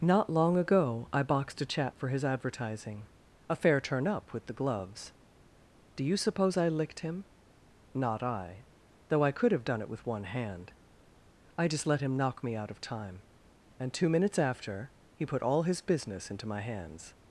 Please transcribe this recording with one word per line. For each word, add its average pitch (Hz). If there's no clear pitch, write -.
'Not 180
long 165
ago, 156
I 139
boxed 139
a 143
chap 131
for -
his 131
advertising. 113
A 165
fair 156
turn 135
up -
with 156
the -
gloves. 107
Do 135
you 175
suppose 190
I 170
licked 156
him? 175
Not 117
I; 101
though 151
I 143
could 233
have 123
done 117
it 104
with -
one 110
hand. 98
I 170
just 151
let 147
him 131
knock 131
me 117
out 107
of 104
time, 98
and 131
two 175
minutes 180
after 123
he -
put 135
all 143
his 175
business 113
into 101
my 104
hands. 90